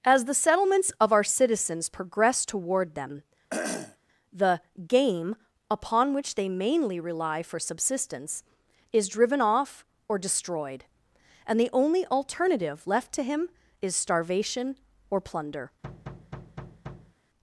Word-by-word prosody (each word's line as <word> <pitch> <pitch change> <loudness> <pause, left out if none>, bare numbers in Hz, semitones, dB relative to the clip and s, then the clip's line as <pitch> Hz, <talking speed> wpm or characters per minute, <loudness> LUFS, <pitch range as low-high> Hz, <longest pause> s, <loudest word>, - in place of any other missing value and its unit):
As 260 -1 +6
the 285 - -2
settlements 380 +6 +5
of 220 0 +5
our 210 -1 +7
citizens 205 -7 +2
progress 210 +7 +2
toward 185 -4 -2
them, 145 0 -9 1.1
the 180 -2 +2 0.3
game, 215 -6 +2 0.3
upon 235 +5 +2
which 280 +1 -3
they 195 -2 -2
mainly 205 - 0
rely 165 -1 -4
for 165 0 -9
subsistence, 170 - -2 0.5
is 220 -4 +3
driven 240 +6 +3
off 230 +6 +1 0.2
or 215 -2 0
destroyed, 160 -8 -3 0.6
and 225 +1 +1
the 240 +1 +3
only 315 +8 +3
alternative 265 - -1
left 220 +6 -1
to 300 - -1
him 295 +6 -3 0.3
is 190 -3 -1
starvation 205 +9 -1 0.3
or 195 -1 0
plunder. 150 -7 -9
210 Hz, 115 wpm, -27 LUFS, 170-260 Hz, 1.1 s, our